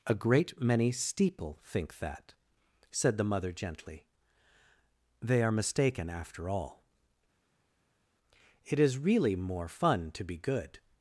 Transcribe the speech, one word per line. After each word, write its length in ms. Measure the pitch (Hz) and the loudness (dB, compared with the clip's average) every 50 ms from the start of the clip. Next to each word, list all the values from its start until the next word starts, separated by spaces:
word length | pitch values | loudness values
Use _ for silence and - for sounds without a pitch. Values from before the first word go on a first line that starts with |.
| _ | _
"A 80 | - 113 | -2 -2
great 440 | 98 - 113 123 143 175 - - - | 0 4 4 4 4 4 0 -4 -2
many 320 | 127 120 120 117 117 120 | 2 2 4 4 2 2
steeple 680 | 120 - - - - - 196 180 - - 85 76 76 - - | 0 -2 -6 -6 0 2 2 2 2 -4 -10 -10 -10 -14 -18
think 360 | - - 101 80 - - - | -4 -4 -4 -4 -4 -8 -8
that," 340 | - 76 71 - _ - - _ _ _ _ _ _ _ _ _ _ _ | -8 -8 -8 -10 _ -20 -20 _ _ _ _ _ _ _ _ _ _ _
said 280 | - - - 139 110 | -6 0 0 2 2
the 60 | 104 104 | 2 0
mother 280 | 104 101 95 90 90 | 0 0 -2 -2 -4
gently. 560 | 87 - - 87 80 - - - 78 78 _ _ _ _ _ _ _ _ _ _ _ _ _ _ _ _ _ _ _ _ _ _ _ _ | -6 -6 -8 -8 -8 -10 -14 -16 -18 -18 _ _ _ _ _ _ _ _ _ _ _ _ _ _ _ _ _ _ _ _ _ _ _ _
"They 220 | - 113 127 120 113 | 0 2 4 4 4
are 80 | 113 | 4
mistaken 580 | 110 107 104 - - - 139 135 131 - 82 82 | 2 2 0 0 2 2 2 2 2 -2 -6 -6
after 400 | 85 82 82 - - - 82 92 | -6 -8 -10 -10 -10 -8 -6 -4
all. 340 | 98 98 78 67 - _ _ _ _ _ _ _ _ _ _ _ _ _ _ _ _ _ _ _ _ _ _ _ _ _ _ _ _ _ _ _ _ _ _ _ _ _ _ | -2 -4 -4 -6 -10 _ _ _ _ _ _ _ _ _ _ _ _ _ _ _ _ _ _ _ _ _ _ _ _ _ _ _ _ _ _ _ _ _ _ _ _ _ _
It 120 | - 151 | -4 2
is 200 | 143 151 139 127 | 4 4 4 2
really 360 | 131 143 190 226 233 156 110 95 | 0 2 2 2 4 4 2 0
more 340 | 90 92 92 92 87 85 | 0 -2 -4 -4 -4 -6
fun 440 | 85 - - 175 170 135 92 82 78 | -8 -4 0 2 2 2 2 -2 -6
to 120 | - - 98 | -8 -10 -8
be 120 | 87 87 | -8 -8
good." 440 | 82 - 131 135 117 78 - - - _ _ _ _ | -6 -4 -4 -4 -4 -4 -8 -18 -20 _ _ _ _